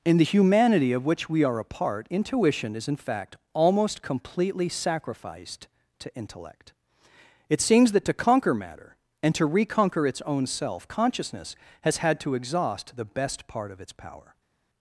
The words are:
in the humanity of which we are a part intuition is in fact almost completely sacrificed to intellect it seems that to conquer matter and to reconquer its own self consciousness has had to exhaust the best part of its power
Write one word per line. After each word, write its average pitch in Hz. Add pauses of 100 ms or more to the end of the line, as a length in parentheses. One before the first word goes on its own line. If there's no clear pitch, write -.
in 170
the 160
humanity 196
of 127
which 165
we 160
are 120
a 107
part 117
intuition 170
is 113
in 143
fact 107 (180)
almost 196
completely 175
sacrificed 107 (320)
to -
intellect 92 (760)
it 151
seems 233
that 202
to 160
conquer 240
matter 87 (260)
and 151
to 170
reconquer 175
its 127
own 139
self 104
consciousness - (240)
has 156
had 156
to 139
exhaust 123
the 123
best 131
part 104
of 95
its 90
power - (460)